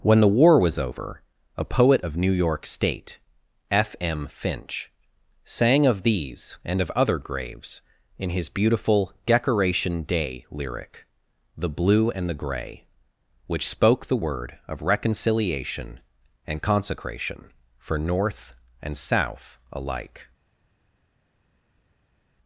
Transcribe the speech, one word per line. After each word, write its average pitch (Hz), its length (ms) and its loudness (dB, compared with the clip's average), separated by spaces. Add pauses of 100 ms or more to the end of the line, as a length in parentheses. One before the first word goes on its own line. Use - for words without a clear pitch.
When 110 160 6
the 104 160 6
war 151 240 8
was 87 200 2
over 58 420 -6 (360)
a - 80 -2
poet 131 360 4
of 80 160 -4
New 92 140 2
York 85 340 0
State, - 540 -2 (500)
F 104 320 0
M 80 240 -4
Finch, - 680 -8 (520)
sang 131 420 2
of 107 160 2
these 82 600 -2
and 92 160 -2
of 90 120 0
other 113 260 0
graves 65 640 -8 (360)
in 92 120 -4
his 85 200 -2
beautiful 104 600 2 (140)
Decoration 95 760 0
Day 73 480 -4
lyric, 62 540 -10 (520)
The 85 120 -2
Blue 101 420 4
and 90 180 -4
the 78 100 -6
Gray, 62 460 -8 (600)
which 82 200 0
spoke - 380 4
the 117 180 -2
word 67 460 -6
of 73 160 -8
reconciliation 92 1160 -2 (440)
and 78 160 -6
consecration - 840 -4 (340)
for 78 180 -4
North 90 560 -2 (300)
and 76 120 -6
South - 640 -2 (140)
alike. 67 560 -8 (2250)